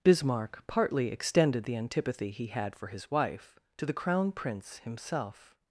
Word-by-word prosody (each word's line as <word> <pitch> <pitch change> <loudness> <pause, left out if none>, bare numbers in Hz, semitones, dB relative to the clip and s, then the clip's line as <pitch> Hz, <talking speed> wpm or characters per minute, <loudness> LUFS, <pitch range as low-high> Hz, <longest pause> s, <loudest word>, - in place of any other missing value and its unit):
Bismarck 135 - +5
partly 140 - +2
extended 140 -10 +4
the 125 - -2
antipathy 120 -3 -2
he 115 +3 -6
had 105 -2 -4
for - - -10
his - - -11
wife - - -1 0.2
to 150 - -3
the 155 - 0
Crown 185 +4 +2
Prince 110 - -7
himself. 115 -1 -6
125 Hz, 160 wpm, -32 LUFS, 110-160 Hz, 0.2 s, Bismarck